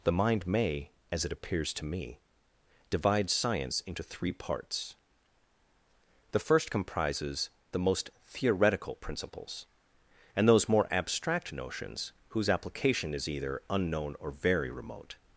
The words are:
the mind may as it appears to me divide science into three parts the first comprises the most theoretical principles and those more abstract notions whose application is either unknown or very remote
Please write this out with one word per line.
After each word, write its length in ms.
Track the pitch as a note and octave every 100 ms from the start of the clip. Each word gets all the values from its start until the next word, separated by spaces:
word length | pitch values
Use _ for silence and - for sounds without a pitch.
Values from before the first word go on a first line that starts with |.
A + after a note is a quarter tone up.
the 80 | -
mind 360 | F2 A2 A2 F2+
may 440 | G#2 G#2 D2 C#2 _ _
as 140 | F2
it 60 | D#2+
appears 420 | D#2 - F2 D2+
to 120 | -
me 340 | D2+ F2 B1+ B1 _ _ _ _ _ _ _
divide 400 | F2+ G2+ G#2 F#2+
science 520 | - B2 F#2+ C2 -
into 180 | - F2
three 300 | - - F2+
parts 640 | - - C2+ - - - - _ _ _ _ _ _ _ _ _ _ _ _ _
the 80 | G#2+
first 320 | - D#3 -
comprises 760 | A2 F2+ - D2+ C#2 D2 C#2 - _ _
the 80 | F#2
most 320 | F#2 F#2 - _ _
theoretical 680 | - B2+ F#2 G#2 F#2+ -
principles 720 | - - C#2+ D2+ - - - - _ _ _ _ _ -
and 120 | - A2
those 220 | A2+ G#2+
more 180 | A2 -
abstract 640 | F#2 F2+ - - F3 -
notions 600 | C2+ B1+ - G1+ - - _ _
whose 200 | A2 G2+
application 640 | F2+ F#2 - C3+ A#2+ D#2+
is 160 | D2 D2+
either 320 | D2 C2+ C#2 -
unknown 460 | G2 F2 D#2+ D2 C#2+
or 120 | D2+
very 400 | C#2+ F2+ F2+ C2
remote 460 | B1 A#2 G#2 - - _